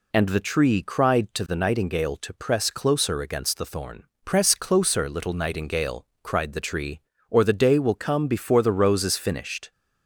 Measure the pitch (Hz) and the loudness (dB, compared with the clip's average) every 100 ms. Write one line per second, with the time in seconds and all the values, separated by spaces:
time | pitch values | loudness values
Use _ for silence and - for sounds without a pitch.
0 | _ 110 98 98 - - 147 101 - - | _ 2 2 0 0 2 4 4 0 0
1 | 131 127 107 - 90 87 92 117 92 85 | 2 2 0 -6 -4 -2 0 0 -2 -2
2 | 78 71 - - - 113 - - 135 143 | -2 -6 -12 -12 -2 -2 -2 -2 0 0
3 | - 76 71 73 71 - - 80 65 57 | 0 -4 -6 -6 -4 -6 -8 -8 -12 -16
4 | - _ - 190 196 - - 185 185 - | -20 _ -2 2 2 0 2 2 2 -2
5 | 71 80 90 87 82 82 76 82 73 60 | -2 -4 -4 -4 -4 -4 -4 -4 -4 -6
6 | _ _ - 90 80 76 - 85 71 71 | _ _ -4 -4 -4 -6 -6 -6 -6 -10
7 | _ _ _ 113 110 101 127 147 131 101 | _ _ _ 2 4 4 4 4 2 -2
8 | - 147 147 113 - 120 113 95 101 101 | -2 -2 0 -2 4 4 4 4 4 4
9 | 95 - - 71 - - - _ _ _ | 0 -2 -2 -6 -8 -12 -12 _ _ _